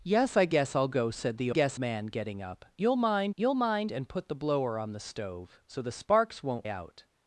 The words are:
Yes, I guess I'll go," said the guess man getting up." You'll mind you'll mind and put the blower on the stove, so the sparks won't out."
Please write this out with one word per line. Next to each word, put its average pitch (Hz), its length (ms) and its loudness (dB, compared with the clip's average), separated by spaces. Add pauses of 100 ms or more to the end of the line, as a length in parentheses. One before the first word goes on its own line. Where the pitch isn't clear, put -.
Yes, 220 320 2
I 190 100 8
guess 156 300 2
I'll 135 120 4
go," 120 240 2
said 117 260 -2
the 123 140 0
guess 135 300 2
man 113 280 -2
getting 107 340 -6
up." 92 240 -10 (120)
You'll 240 200 2
mind 202 400 0
you'll 254 180 0
mind 214 360 0
and 127 180 -4
put - 200 -6
the 151 80 -4
blower 139 420 0
on 107 140 -4
the 104 80 -8
stove, 90 680 -8
so - 160 -8
the 117 80 -4
sparks 220 540 0
won't 120 240 -4
out." 92 360 -8 (240)